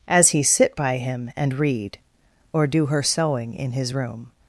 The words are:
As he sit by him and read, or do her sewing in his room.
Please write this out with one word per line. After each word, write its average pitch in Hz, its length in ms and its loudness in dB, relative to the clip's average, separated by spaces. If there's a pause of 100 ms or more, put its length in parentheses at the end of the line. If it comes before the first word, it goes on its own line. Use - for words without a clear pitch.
As 175 220 6
he 147 140 2
sit - 320 2
by 131 220 -2
him 123 380 -6
and 139 240 -2
read, 123 380 -2 (560)
or 151 140 2
do 147 200 2
her 143 160 -2
sewing 127 500 -2
in 131 200 -6
his 127 200 -4
room. 120 380 -6 (180)